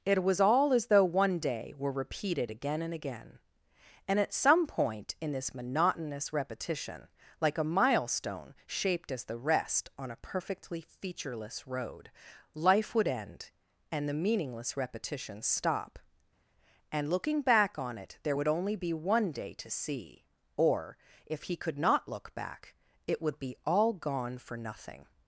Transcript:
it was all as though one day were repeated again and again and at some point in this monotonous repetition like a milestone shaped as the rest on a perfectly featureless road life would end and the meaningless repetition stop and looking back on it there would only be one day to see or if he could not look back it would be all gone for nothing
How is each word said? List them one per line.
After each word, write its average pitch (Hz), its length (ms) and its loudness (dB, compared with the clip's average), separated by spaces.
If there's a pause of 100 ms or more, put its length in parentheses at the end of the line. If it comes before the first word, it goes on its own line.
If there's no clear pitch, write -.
it 196 180 4
was 190 180 4
all 254 320 6
as 240 140 2
though 202 180 8
one 185 320 2
day 135 400 -2
were 139 140 0
repeated 135 580 -2
again 143 320 -4
and 165 120 -4
again 123 440 -8 (720)
and 196 120 2
at - 140 0
some 320 320 6
point 117 560 -2
in 151 100 -4
this 135 220 -6
monotonous 143 800 0
repetition 135 760 -4 (320)
like 156 200 2
a 156 40 2
milestone 151 920 2 (100)
shaped - 460 -2
as 127 140 -6
the 117 120 -6
rest 135 520 0 (100)
on 131 100 -6
a 117 60 -8
perfectly - 680 -6
featureless 127 880 -8
road 127 460 -6 (420)
life 185 400 4
would 208 140 4
end 101 440 -6 (380)
and 147 200 -2
the 151 140 0
meaningless 143 520 -2
repetition 120 680 -6
stop - 560 -2 (920)
and 147 200 0
looking 294 320 2
back 220 360 4
on 123 200 -4
it - 240 -14
there 143 160 2
would 143 120 2
only 185 280 0
be 170 180 -4
one 185 380 0
day 101 200 -6
to - 160 -14
see 107 580 -8 (300)
or 113 400 2 (300)
if - 180 -6
he 175 120 -2
could 143 220 -4
not 202 300 2
look 107 280 -10
back - 400 -10 (320)
it 175 120 0
would 151 200 -2
be 127 160 -6 (100)
all 208 260 4
gone 131 460 -4
for - 180 -10
nothing 110 520 -10 (200)